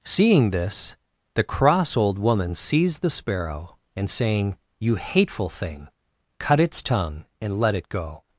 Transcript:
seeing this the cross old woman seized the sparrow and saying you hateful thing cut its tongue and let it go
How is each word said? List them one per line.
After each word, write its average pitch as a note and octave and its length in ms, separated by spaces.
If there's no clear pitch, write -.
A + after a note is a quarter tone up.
seeing F#3 460
this F#2 460
the A2+ 80
cross D#3+ 520
old G2+ 220
woman G2 380
seized E3 460
the F3+ 80
sparrow E2+ 680
and G2 140
saying G#2 480
you A2+ 160
hateful A2+ 540
thing D2 400
cut D3 220
its E3 220
tongue D#2+ 440
and G#2 180
let A2 160
it F2 140
go D#2+ 340